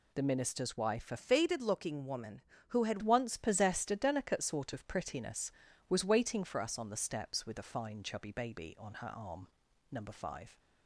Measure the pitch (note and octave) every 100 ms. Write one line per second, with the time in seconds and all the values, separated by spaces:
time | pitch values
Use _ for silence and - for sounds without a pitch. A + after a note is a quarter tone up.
0 | _ - C#3 C3 B2 - B2 - A2 A2+
1 | - A#2+ - C4 E4 E4 A3+ F#3 F3 D3
2 | C3+ C3 A2 G#2 _ - _ A#3+ A3 G3+
3 | G#3+ A#3+ B3 - - F#3+ G3 E3+ - G#3
4 | C4+ C#4+ - - - D3+ C3+ C3+ - C#3
5 | - C#3 G#2+ - - - - - _ F3+
6 | F#3 A3 A#3+ A3 F3+ A#2+ A2 - A2 G#2
7 | - A2+ - - - G#2+ - C3 A2 G#2+
8 | F#2+ G#2 G#2 G#2 A#2+ G#2+ D#2+ - G#2+ G2
9 | A#2+ - G#2 F2 G2+ _ _ _ _ B2+
10 | G#2 - E2 D2 - - _ _